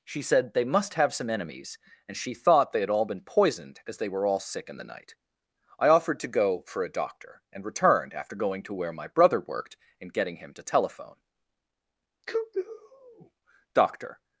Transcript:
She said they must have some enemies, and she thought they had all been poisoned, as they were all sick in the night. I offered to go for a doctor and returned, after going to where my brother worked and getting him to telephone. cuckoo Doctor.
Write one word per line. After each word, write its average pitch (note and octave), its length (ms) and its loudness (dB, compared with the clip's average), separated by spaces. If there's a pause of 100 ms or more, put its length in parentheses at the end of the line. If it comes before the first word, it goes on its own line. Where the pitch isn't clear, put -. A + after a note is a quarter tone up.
She - 180 -8
said B2+ 320 2
they B2 100 2
must E3+ 320 0
have D3 180 2
some A#2+ 160 -6
enemies, D#2+ 480 -6 (300)
and G2 80 -12
she B2 180 -6
thought D3 380 4
they A#2 80 0
had G2 100 0
all G#2+ 160 2
been G2+ 160 -6
poisoned, F2+ 680 0
as A2 100 -12
they G#2+ 120 -4
were F#2+ 160 -2
all G2 140 2
sick - 300 -10
in C#2+ 80 -14
the B1 60 -14
night. A#1 320 -18 (600)
I C3 120 2
offered D#3+ 320 2
to C#3 60 -8
go G#2 400 0
for F#2+ 160 -4
a E2 80 -6
doctor - 500 -8 (100)
and G2 140 -14
returned, G#2 480 2
after D2 220 -10
going G2 280 -4
to G#2 100 -10
where F2 200 -6
my D#2 140 -10
brother C#3 340 4
worked - 360 -10 (220)
and F#2 140 -16
getting F2+ 240 -4
him D2 160 -18
to - 100 -16
telephone. - 520 -2 (1080)
cuckoo A4+ 1040 -8 (440)
Doctor. - 480 0 (180)